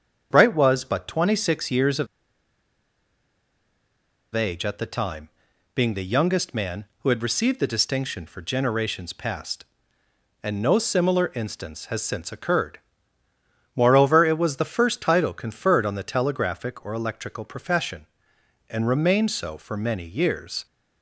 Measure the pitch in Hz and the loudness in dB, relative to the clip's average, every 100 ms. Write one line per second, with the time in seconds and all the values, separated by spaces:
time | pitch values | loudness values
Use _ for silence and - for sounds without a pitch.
0 | _ _ _ 139 196 160 135 131 - 95 | _ _ _ 6 6 6 4 4 0 -4
1 | - 160 180 214 - 156 - 123 139 143 | -4 -2 0 0 0 -2 0 0 2 0
2 | 127 _ _ _ _ _ _ _ _ _ | -6 _ _ _ _ _ _ _ _ _
3 | _ _ _ _ _ _ _ _ _ _ | _ _ _ _ _ _ _ _ _ _
4 | _ _ _ 113 107 85 104 - 113 - | _ _ _ -2 -2 -2 -6 -4 -6 -4
5 | 101 78 76 _ _ _ _ - 120 98 | -4 -6 -14 _ _ _ _ -2 0 -2
6 | 95 120 175 180 - 110 95 92 104 _ | 0 2 2 0 -2 -4 -4 -6 -10 _
7 | 135 120 120 - 240 262 135 110 - 135 | 0 0 -2 -2 -2 0 -2 -2 -2 -2
8 | 131 - 85 - 82 131 135 110 110 - | -4 -8 -12 -12 -6 -2 0 0 -2 -6
9 | 87 - 117 87 - - - _ _ _ | -10 -8 -6 -6 -8 -12 -12 _ _ _
10 | _ _ _ _ 107 101 117 214 220 190 | _ _ _ _ -6 -2 2 2 2 0
11 | 175 185 180 120 107 - 80 78 - 113 | 2 2 0 -4 -6 -8 -12 -12 -8 -6
12 | - 92 - - - 175 78 - _ _ | -4 -6 -8 -10 -2 -2 -2 -12 _ _
13 | _ _ _ _ _ _ _ - 120 135 | _ _ _ _ _ _ _ 2 6 8
14 | 139 160 165 156 170 139 151 - 240 - | 8 6 4 2 0 0 -4 2 0 0
15 | - 175 135 87 113 - 185 160 104 101 | 2 2 2 -4 -10 -2 2 4 2 -4
16 | - 131 135 135 98 85 127 - 101 113 | -2 -2 0 0 -4 -2 -8 -8 -8 -4
17 | 113 - - - 107 131 - 175 - 78 | -6 -6 -12 -12 -12 -14 -4 -2 -2 -12
18 | 76 _ _ _ _ _ _ 110 113 135 | -16 _ _ _ _ _ _ -2 0 2
19 | 170 202 220 - 82 78 - 107 110 104 | 2 2 0 -4 -8 -10 -10 -6 -4 -4
20 | 85 101 175 76 - - - _ _ _ | -6 -2 -2 -2 -8 -12 -14 _ _ _